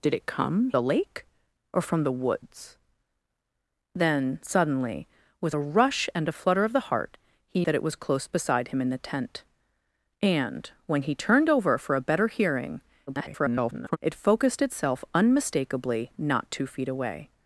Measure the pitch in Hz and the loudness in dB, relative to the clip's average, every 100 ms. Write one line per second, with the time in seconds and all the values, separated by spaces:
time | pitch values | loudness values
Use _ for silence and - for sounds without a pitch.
0 | 151 - - - 131 180 254 131 123 208 | 0 -2 -4 -2 0 2 2 2 2 0
1 | 403 - _ _ _ _ _ 185 - 165 | -2 -10 _ _ _ _ _ -4 0 0
2 | 139 127 127 - - - - - _ _ | 0 0 -2 -2 -6 -20 -20 -20 _ _
3 | _ _ _ _ _ _ _ _ _ 180 | _ _ _ _ _ _ _ _ _ 0
4 | 170 143 131 131 - 190 156 131 123 76 | 2 2 0 -4 0 2 2 0 -2 -6
5 | - _ _ _ 165 151 143 175 254 - | -12 _ _ _ -4 -2 2 4 4 2
6 | - 170 156 - 185 185 214 262 - 117 | -4 -2 -2 0 2 2 2 0 0 -2
7 | - - _ _ _ 185 165 151 156 - | -2 -12 _ _ _ -2 0 0 -2 -6
8 | - 139 - - - 123 123 135 127 131 | -2 -2 0 -4 0 0 0 -2 -2 -4
9 | - 139 127 - _ _ _ _ _ _ | -6 -6 -6 -10 _ _ _ _ _ _
10 | _ _ 202 160 123 - - _ - 147 | _ _ 0 2 -2 -6 -14 _ -4 -2
11 | 139 143 - 247 320 285 185 120 - 135 | -2 -4 4 4 6 4 4 0 0 -2
12 | 131 165 220 - 190 131 - - _ _ | 0 0 0 0 0 0 -4 -10 _ _
13 | - 135 139 - 139 120 117 - - - | -10 -10 -10 -2 0 2 -2 -4 -6 -2
14 | - - - 220 262 - 277 - 143 127 | -2 0 2 4 2 0 -4 -2 -2 -2
15 | - 165 226 269 - 143 131 131 123 113 | -2 2 4 4 2 -2 -2 -4 -2 -2
16 | 117 - 151 127 - - 135 - 131 131 | -4 -4 0 0 -2 -8 -8 -6 -6 -4
17 | 123 76 151 _ | -6 -6 -14 _